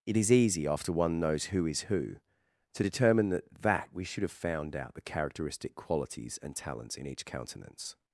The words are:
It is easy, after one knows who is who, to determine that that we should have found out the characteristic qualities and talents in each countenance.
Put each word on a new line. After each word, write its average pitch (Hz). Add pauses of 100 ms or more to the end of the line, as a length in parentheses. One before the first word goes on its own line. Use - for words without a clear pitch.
It 107
is 110
easy, 107
after 73
one 82
knows 78
who 90
is 76
who, 65 (580)
to -
determine 110
that -
that 104
we 92
should -
have 90
found 78
out 67
the -
characteristic -
qualities 64
and 71
talents 57
in 69
each 65
countenance. - (180)